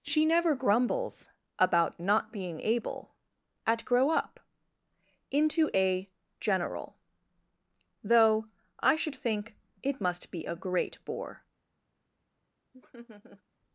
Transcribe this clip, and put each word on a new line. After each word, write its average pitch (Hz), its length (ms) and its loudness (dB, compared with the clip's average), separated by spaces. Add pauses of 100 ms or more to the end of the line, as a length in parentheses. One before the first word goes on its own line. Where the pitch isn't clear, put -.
She 311 220 2
never 330 300 2
grumbles 202 720 0 (300)
about 175 400 2
not 196 340 0
being 180 280 -6
able - 540 -2 (500)
at 226 200 0
grow 254 240 2
up - 300 -2 (920)
into 302 440 2
a 190 360 0 (300)
General, 127 580 -2 (1040)
though 220 440 4 (320)
I 294 160 2
should 311 200 -4
think 214 400 -4 (280)
it - 180 -2
must 180 300 -4
be 165 140 -6
a 170 100 -4
great 180 500 -2
bore. 117 400 -8 (2250)